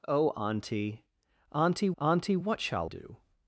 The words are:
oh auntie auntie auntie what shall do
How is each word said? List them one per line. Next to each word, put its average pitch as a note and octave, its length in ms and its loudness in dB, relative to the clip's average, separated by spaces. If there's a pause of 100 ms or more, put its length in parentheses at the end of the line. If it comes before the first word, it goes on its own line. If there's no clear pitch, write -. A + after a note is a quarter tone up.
oh D3+ 240 4
auntie G#2+ 720 -2 (480)
auntie F3 460 2
auntie F3 400 2
what F#3+ 240 -2
shall F2 280 -2
do - 320 -10 (320)